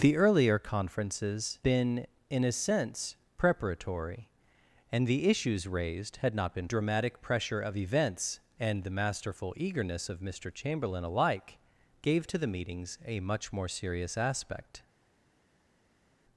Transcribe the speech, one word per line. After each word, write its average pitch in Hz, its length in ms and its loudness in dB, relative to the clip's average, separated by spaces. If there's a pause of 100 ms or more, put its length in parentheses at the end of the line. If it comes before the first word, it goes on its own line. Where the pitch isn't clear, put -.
The 147 160 8
earlier 156 400 8
conferences 104 1080 -4
been 123 420 2 (240)
in 127 140 2
a 123 80 2
sense 143 640 -2 (200)
preparatory, 92 920 -2 (640)
and 120 160 2
the 143 200 4
issues 110 380 2
raised 90 520 -4
had 120 180 0
not 92 180 -2
been 87 140 -4
dramatic 110 560 0
pressure 113 380 0
of 104 160 -4
events 101 640 0 (180)
and 107 240 0
the 95 80 -6
masterful 98 680 -4
eagerness 117 540 -2
of 87 100 -8
Mister 92 300 -8
Chamberlain 120 540 -4
alike 104 540 0 (440)
gave 160 240 2
to - 120 -4
the 156 100 0
meetings 90 580 -4
a 113 140 -2
much 101 320 -2
more 95 160 -2
serious 87 500 -2
aspect. - 640 -4 (1600)